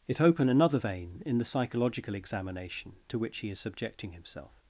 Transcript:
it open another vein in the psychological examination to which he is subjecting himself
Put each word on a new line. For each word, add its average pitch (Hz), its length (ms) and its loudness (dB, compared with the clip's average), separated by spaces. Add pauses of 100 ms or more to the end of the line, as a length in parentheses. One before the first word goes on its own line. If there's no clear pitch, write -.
it 123 120 -2
open 156 300 6
another 143 300 6
vein 90 500 -4
in 120 120 2
the - 60 2
psychological 120 680 0
examination 92 760 -8 (160)
to 120 100 -4
which 113 200 -4
he 107 120 -6
is 95 100 -10
subjecting 107 540 -8
himself - 580 -16